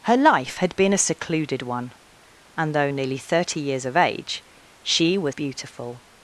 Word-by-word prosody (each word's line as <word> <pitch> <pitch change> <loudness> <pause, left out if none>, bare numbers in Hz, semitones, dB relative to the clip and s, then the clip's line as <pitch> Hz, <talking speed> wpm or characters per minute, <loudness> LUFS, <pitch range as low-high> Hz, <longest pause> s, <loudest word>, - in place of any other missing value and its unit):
Her 235 +2 +5
life 275 - +4
had 185 -1 -1
been 195 +1 +4
a 195 - +5
secluded 155 -4 -3
one, 125 -1 -7 0.6
and 160 -2 -1
though 145 -1 +2
nearly 135 -1 -4
thirty 170 +3 -1
years 135 -3 -3
of 125 - -6
age, - - +1 0.4
she 170 +4 +4
was 140 -8 -3
beautiful. 125 -3 -9
145 Hz, 165 wpm, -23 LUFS, 130-170 Hz, 0.6 s, Her